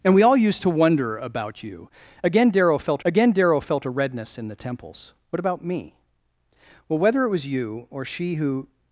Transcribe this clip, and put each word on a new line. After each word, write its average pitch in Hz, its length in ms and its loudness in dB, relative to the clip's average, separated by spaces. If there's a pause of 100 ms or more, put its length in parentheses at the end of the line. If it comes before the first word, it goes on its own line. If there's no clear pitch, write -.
And 185 120 6
we 196 80 8
all 254 140 6
used 214 260 2
to 185 60 2
wonder 156 480 2
about 117 440 -10
you" 87 280 -14 (340)
Again 208 260 4
Darrow 180 300 2
felt 147 260 -4
Again 214 260 4
Darrow 175 300 2
felt 143 240 -4
a 135 40 -4
redness 127 480 -6
in 113 120 -8
the 104 80 -12
temples. - 560 -14 (160)
"What 170 100 -4
about 180 240 -4
me?" 170 320 -6 (960)
"Well 156 100 -2
whether 233 240 2
it 247 60 0
was 165 180 -4
you 120 420 -6
or 135 140 -10
she 175 320 -6
who..." 135 320 -4 (240)